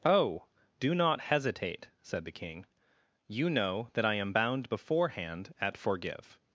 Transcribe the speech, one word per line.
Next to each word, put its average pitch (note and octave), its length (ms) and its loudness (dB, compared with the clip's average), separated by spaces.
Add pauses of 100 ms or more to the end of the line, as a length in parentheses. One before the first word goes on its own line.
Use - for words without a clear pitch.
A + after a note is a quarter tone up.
"Oh! D3+ 420 4 (340)
do C#3+ 160 2
not E3 260 2
hesitate," C3+ 680 -2 (120)
said E2+ 240 -6
the E2 80 -10
king; E2 340 -12 (640)
"you C3+ 220 -2
know A2 440 0
that A2+ 120 2
I G#2+ 80 2
am G2+ 180 -2
bound A#2 380 0
beforehand G2 920 -2
at G2 180 -2
forgive." F#2 600 -4 (160)